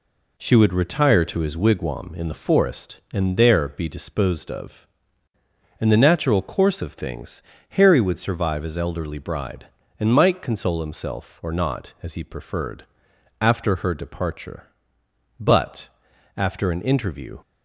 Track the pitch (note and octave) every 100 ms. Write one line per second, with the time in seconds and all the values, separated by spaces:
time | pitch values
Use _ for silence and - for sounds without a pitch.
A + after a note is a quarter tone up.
0 | _ _ _ _ - A#2 G#2+ F2+ F2 -
1 | D3 G2+ D#2+ E2+ D#2 D#2+ G#2+ G2 E2 B1
2 | - E2+ E2 D2+ - D3+ C2+ - - -
3 | _ G2+ F#2+ F#2 A#2+ F#2+ C#2+ - E2 E2
4 | - - F#2+ E2+ - G1+ G1+ - _ _
5 | _ _ _ _ _ _ _ _ A2 A2
6 | C#3 E3+ - G2+ - - F#3+ - D2+ -
7 | C#2 A#1 A#1 - _ _ _ - G3 D#3
8 | F#2+ F2+ - E2+ E2 D2+ D#2+ E2 E2+ E2
9 | D2+ D2 D#2+ D#2 B1 - - _ _ _
10 | G#2+ B2+ F#3 F#3 - G#2+ F#2+ E2 D#2 -
11 | D2+ A1+ - _ E2+ E2 E2 A1+ - _
12 | E2+ - D2+ D2 - F2+ C2+ G#1+ - _
13 | _ _ _ _ A2 A#2 A2+ F#2 F#2 D#2
14 | D#2 - F2+ - - - _ _ _ _
15 | _ _ _ _ A2 G#2+ - - - _
16 | _ _ _ - F#2+ - F#2+ E2+ A2+ C3+
17 | G#2+ C#2+ A#1 A1 _ _